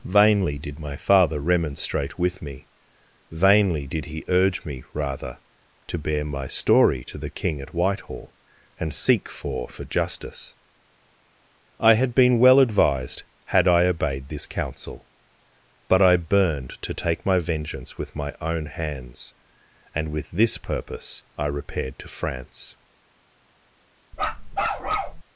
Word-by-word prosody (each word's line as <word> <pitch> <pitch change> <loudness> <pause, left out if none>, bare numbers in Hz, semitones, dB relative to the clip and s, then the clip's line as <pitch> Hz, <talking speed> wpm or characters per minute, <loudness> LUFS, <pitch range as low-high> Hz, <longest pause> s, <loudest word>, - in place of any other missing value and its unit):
Vainly 100 -5 +4
did 75 0 -8
my 75 -2 -6
father 90 -2 +4
remonstrate 75 -3 -1
with 90 0 -1
me; 70 -3 -10 0.6
vainly 95 -3 +4
did 75 +2 -4
he 80 0 -7
urge 90 0 +2
me 70 -5 -6
rather: 70 -4 -4 0.5
to 85 - -4
bear 75 0 -1
my 70 -3 -4
story 65 -2 +4
to - - -9
the - - -5
King 75 -3 -3
at 70 - -11
Whitehall 95 +3 -2 0.5
and 80 -2 -2
seek 75 - +3
for - - -5
for - - -9
justice. - - -3 1.2
I 115 0 +8
had 120 +2 +1
been 125 -2 +6
well 130 +2 +9
advised 85 - +2 0.2
had 90 - +3
I 85 0 +6
obeyed 70 -7 -1
this 75 -2 -4
counsel, - - -6 0.8
but 95 - +5
I 90 -1 +7
burned 85 -6 0
to - - -4
take - - -1
my 95 -1 +3
vengeance 80 -3 -4
with - - -6
my 75 -1 -4
own 80 0 -2
hands, 70 -6 -6 0.6
and 80 0 -2
with 75 -1 -5
this 110 +6 +4
purpose - - -4 0.2
I 75 - -2
repaired 70 -2 -4
to - - -10
France. 65 -1 -4
80 Hz, 135 wpm, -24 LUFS, 70-95 Hz, 1.2 s, well